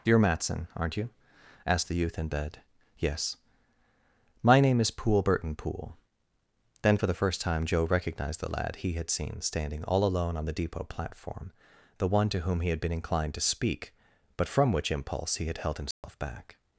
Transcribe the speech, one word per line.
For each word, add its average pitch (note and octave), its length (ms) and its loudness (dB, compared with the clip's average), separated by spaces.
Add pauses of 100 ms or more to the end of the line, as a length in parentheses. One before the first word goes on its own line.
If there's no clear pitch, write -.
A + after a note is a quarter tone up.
"You're A2+ 160 6
Matson; E2+ 560 2
aren't E2 220 -2
you?" A2 140 -4 (560)
asked F2+ 220 0
the E2+ 80 0
youth E2+ 200 0
in D#2+ 120 -2
bed. D2 320 -4 (380)
"Yes." - 360 -2 (1080)
"My B2+ 180 8
name C3 180 6
is A2+ 120 2
Poole G#2 320 2
Burton E2 340 0
Poole." D#2 420 -8 (840)
Then, G#2 160 6
for G2+ 100 0
the F2+ 80 0
first F#2+ 260 0
time E2 240 0
Joe E2 200 2
recognized D#2+ 560 -2
the - 100 -6
lad - 260 -4
he F2 180 -4
had E2 140 -4
seen D2+ 320 -4
standing D2+ 440 -4
all F#2+ 180 2
alone F2 340 0
on D#2 100 -4
the D#2+ 120 -4
depot - 260 -4
platform - 680 -10 (460)
the F#2 100 0
one G#2 200 4
to F#2+ 120 0
whom F2 180 0
he E2+ 120 0
had D#2+ 100 -2
been E2 100 -2
inclined D#2+ 440 -2
to D#2 60 -8
speak - 540 -4 (420)
but F2 120 -2
from C#3 240 4
which D#2 180 0
impulse - 460 -4
he E2 100 -4
had D#2+ 120 -4
held D2+ 180 -2
himself - 420 -12
back. - 380 -10 (220)